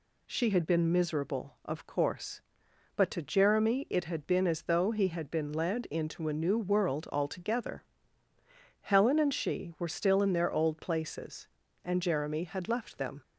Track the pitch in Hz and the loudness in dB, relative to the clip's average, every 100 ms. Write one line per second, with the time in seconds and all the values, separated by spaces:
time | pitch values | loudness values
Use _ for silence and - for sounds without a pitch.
0 | _ _ _ - 233 190 160 175 165 175 | _ _ _ -2 2 2 2 2 4 2
1 | 175 151 143 135 143 _ - 160 - - | 2 -2 -2 -4 -6 _ -8 -8 -4 0
2 | 143 - - - _ _ _ _ _ - | 0 0 -10 -14 _ _ _ _ _ 0
3 | 190 190 147 196 196 214 220 254 - 180 | 0 0 -2 4 4 4 2 0 -2 -4
4 | 165 165 - 180 185 160 - 170 190 214 | -2 -6 0 2 2 0 0 2 2 2
5 | 190 165 147 160 147 151 165 233 - 160 | 0 0 -4 -4 -2 -2 -2 -2 -4 -4
6 | 156 - 156 151 165 226 185 208 180 143 | -4 -2 -4 0 0 0 2 0 2 -2
7 | - 147 147 - 175 240 - - _ _ | -4 -2 -2 -4 -4 -2 -4 -10 _ _
8 | _ _ _ _ _ - - _ - 196 | _ _ _ _ _ -20 -20 _ 2 4
9 | 220 302 294 - 185 147 170 165 170 - | 6 4 2 0 -4 -4 -6 -6 -6 0
10 | 196 196 196 175 170 156 160 156 - 165 | 2 2 2 2 0 2 0 0 -4 -2
11 | 160 - - - - _ _ _ 175 180 | -2 -10 -12 -14 -20 _ _ _ -2 -2
12 | 175 156 151 151 170 190 180 240 - - | 0 0 0 -4 -4 -6 -4 -4 -4 -6
13 | 127 139 _ | -6 -6 _